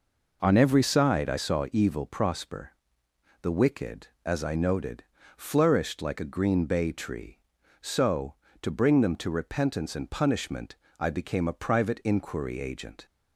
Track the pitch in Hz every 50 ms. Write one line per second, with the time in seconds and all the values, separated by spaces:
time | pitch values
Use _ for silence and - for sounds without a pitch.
0 | _ _ _ _ _ _ _ _ 90 92 98 113 139 135 131 139 127 - - 143
1 | 143 143 104 76 73 67 65 - - - 82 76 69 - - 107 104 95 71 76
2 | 69 - - - 110 92 85 - - _ - 50 53 - _ _ _ _ _ _
3 | _ _ _ _ _ _ _ _ - 90 85 87 120 139 - - 69 57 57 -
4 | - _ _ _ _ - 87 78 76 78 78 82 85 92 95 92 - 64 60 -
5 | _ _ _ _ - - _ _ - - - 143 156 165 147 98 - - - -
6 | 80 73 69 - 82 73 - 92 95 101 95 90 82 71 90 85 85 82 76 -
7 | - - 62 57 52 50 - _ _ _ _ _ _ _ _ _ - - - -
8 | 131 110 87 71 67 69 - _ _ _ _ _ - - 80 - 117 143 147 143
9 | 117 92 82 - - 95 80 82 80 _ - - 143 139 - 98 80 - - 76
10 | - - - - 151 143 120 - - - 69 60 58 - - _ _ _ _ _
11 | - 85 73 90 85 - - 95 87 85 85 _ - - 117 117 113 98 117 -
12 | _ 110 104 101 - - - 80 69 64 62 65 69 65 64 - - 57 55 -
13 | - _ _ _ _ _ _